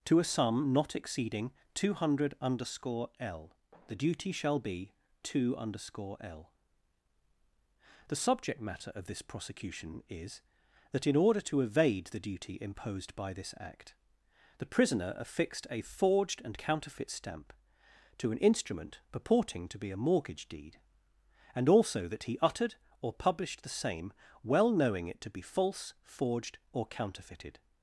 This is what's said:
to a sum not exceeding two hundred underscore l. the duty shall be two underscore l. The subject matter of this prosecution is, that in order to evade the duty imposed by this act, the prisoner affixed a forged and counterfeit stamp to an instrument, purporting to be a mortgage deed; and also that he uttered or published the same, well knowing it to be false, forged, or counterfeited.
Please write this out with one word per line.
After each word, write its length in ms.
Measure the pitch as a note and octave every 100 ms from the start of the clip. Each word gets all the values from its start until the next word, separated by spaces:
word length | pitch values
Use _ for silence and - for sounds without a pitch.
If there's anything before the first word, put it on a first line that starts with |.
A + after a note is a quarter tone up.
to 140 | - E3
a 40 |
sum 500 | E3+ - A#2+ A#2 D3
not 220 | C3 D3
exceeding 560 | - - - A2 G#2 A#2 _ _
two 200 | - G3+
hundred 400 | G3 D#3+ C#3+ C#3+ -
underscore 680 | C3 B2 A#2+ - B2+ A#2 A#2+ -
l. 360 | A2 E2 D#2 _ _ - -
the 80 |
duty 360 | - D3+ D#3+ G3
shall 280 | D#3+ D3 D3
be 340 | A2+ F2+ G2 _ _ _
two 340 | - C#3+ B2 C3
underscore 600 | A2 G#2 - - G2 G2+
l. 320 | F#2+ D#2 E2 _ _ _ _ _ _ _ _ _ _ _ _ _ _ - -
The 80 |
subject 440 | D3 - B3+ - -
matter 320 | G#2 F2+ -
of 120 | G2+
this 160 | F#2 G2+
prosecution 840 | - G#2+ - - G2 - D#2+ D#2+ -
is, 320 | E2 F#2 - _ _ _ _ _
that 160 | C3+ D3+
in 80 |
order 260 | C#3+ G3+ G#3
to 200 | - C#3+
evade 460 | B2 A#2 D#3 G2 F2+
the 120 | G#2+
duty 380 | G2+ F#2 - F#2
imposed 540 | G2+ G2+ A2 G2 -
by 160 | - G2
this 180 | F#2 F#2 -
act, 340 | F#2 - - _ _ _ _ _ _ _
the 80 |
prisoner 500 | - - B3 G#2+ F2+ G2
affixed 480 | - - E3+ - -
a 140 | A#2
forged 580 | - - F#3+ G3 G3 -
and 160 | - -
counterfeit 540 | - D#3 C#3+ - -
stamp 420 | - - D#2+ - - _ _ _ - _ -
to 120 | A#2+
an 80 | A2
instrument, 640 | G#3 A3+ - F2+ - - _
purporting 580 | - - A#3+ - F2 F2+
to 80 | G2+
be 120 | G#2
a 60 | F#2+
mortgage 520 | C3+ F3+ - D#2+ -
deed; 300 | D#2+ D2+ - _ _ _ _ _ _ - B2+
and 120 | C3
also 400 | G#3 G#3+ A2+ F2
that 160 | G#2+
he 140 | - B2
uttered 360 | D#3+ - A#3 - _ _
or 100 | A#2+
published 500 | - F#3 F3 F3+ -
the 60 | -
same, 440 | - C3+ E2 F#2 - - -
well 260 | G#2+ D3+ A3+
knowing 380 | G3+ C3 F#2+ F2
it 140 | -
to 80 | -
be 100 | F#2+
false, 540 | - - F#3+ G3 - -
forged, 560 | - - B2+ A#2+ - - _
or 120 | B2+
counterfeited. 760 | A2 - G#2 - - - D2+ - _ _